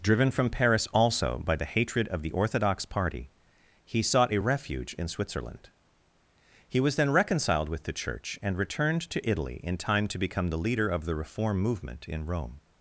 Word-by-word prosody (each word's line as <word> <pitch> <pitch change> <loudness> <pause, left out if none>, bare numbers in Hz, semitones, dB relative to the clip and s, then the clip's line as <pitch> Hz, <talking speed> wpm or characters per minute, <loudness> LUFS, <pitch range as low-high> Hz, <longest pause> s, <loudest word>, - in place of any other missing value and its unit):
Driven 110 +7 +5
from 130 -1 +2
Paris 120 -2 +4
also 110 - +3
by 80 - +2
the 80 +1 -4
hatred 115 +4 +1
of 90 -4 -5
the 80 - -4
orthodox 105 +1 +1
party, 65 +3 -3 0.6
he 115 - 0
sought 125 0 +4
a 105 - +2
refuge 100 - -1
in 85 - -5
Switzerland. 85 - -7 1.0
He 130 - +1
was 140 +1 +2
then 145 -2 +4
reconciled 150 - +3
with 80 -1 -6
the - - -4
Church - - -5
and 100 -2 -2
returned 150 - 0
to - - -4
Italy 80 - -1
in 90 +3 -3
time 105 +3 +1
to - - -5
become 95 -2 -1
the 80 - -3
leader 110 +5 +1
of 85 -5 -2
the 85 -1 -2
reform 100 +5 -2
movement 105 - -4
in 80 -2 -6
Rome. 75 -7 -6
100 Hz, 185 wpm, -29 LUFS, 80-120 Hz, 1.0 s, Driven